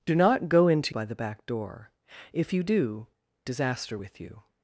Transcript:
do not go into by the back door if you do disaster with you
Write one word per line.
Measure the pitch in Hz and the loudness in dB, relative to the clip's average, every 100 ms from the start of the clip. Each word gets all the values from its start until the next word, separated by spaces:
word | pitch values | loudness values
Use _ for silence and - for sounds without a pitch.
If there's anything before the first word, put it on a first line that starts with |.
do | - | 2
not | 165 185 262 160 | 4 4 4 4
go | 170 175 | 4 6
into | 156 139 | 4 0
by | 110 | -6
the | 107 | -8
back | 110 110 107 - | -8 -8 -8 -6
door | 117 101 98 110 _ _ - - | -6 -6 -12 -20 _ _ -20 -8
if | 165 160 | -4 -2
you | 185 | -2
do | 175 214 123 107 117 _ _ _ | 0 0 0 -4 -14 _ _ _
disaster | - 127 131 123 - | -10 -4 -2 -2 -8
with | 107 98 - | -10 -12 -14
you | 82 110 _ _ | -16 -16 _ _